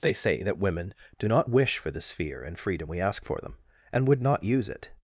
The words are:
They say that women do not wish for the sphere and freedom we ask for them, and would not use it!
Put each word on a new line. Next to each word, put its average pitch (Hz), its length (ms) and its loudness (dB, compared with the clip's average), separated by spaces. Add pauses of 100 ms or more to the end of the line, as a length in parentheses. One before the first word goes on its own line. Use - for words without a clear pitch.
They 139 120 2
say 85 300 0
that 98 140 -2
women 90 360 -2 (260)
do 107 100 0
not 117 240 2
wish 127 300 4
for - 120 -4
the 71 100 -8
sphere 67 440 -4
and 82 140 -10
freedom 80 320 -2
we 85 120 -4
ask 98 240 0
for - 180 -4
them, - 140 -12 (360)
and 131 160 2
would 139 140 4
not 139 220 2
use 117 240 2
it! - 220 -12 (240)